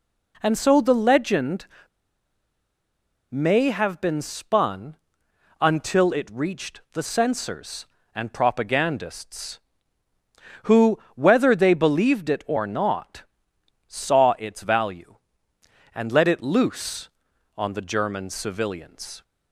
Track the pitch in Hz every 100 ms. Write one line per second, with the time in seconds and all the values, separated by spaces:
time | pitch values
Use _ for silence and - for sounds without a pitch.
0 | _ _ _ _ 214 220 277 285 247 240
1 | 220 277 - 175 127 185 - - _ _
2 | _ _ _ _ _ _ _ _ _ _
3 | _ _ _ 131 156 214 269 190 214 175
4 | 180 151 - - - 214 135 95 123 160
5 | _ _ _ _ _ _ 156 156 - 190
6 | 180 147 - 113 160 170 - - _ 165
7 | - - 233 247 - 80 - - - _
8 | _ 107 113 - 127 - 101 131 165 131
9 | 82 - - - - - _ _ _ _
10 | _ _ _ _ - - - 226 226 202
11 | _ - 156 240 262 196 185 165 156 147
12 | 233 262 151 139 - 143 104 113 202 92
13 | - - _ _ _ _ _ _ _ -
14 | - 135 127 117 107 - 101 110 110 90
15 | - _ _ _ _ _ _ _ _ 113
16 | 113 131 175 165 127 208 208 - - -
17 | - _ _ _ _ - 101 101 95 107
18 | 104 98 95 - 110 95 107 92 78 -
19 | - - _ _ _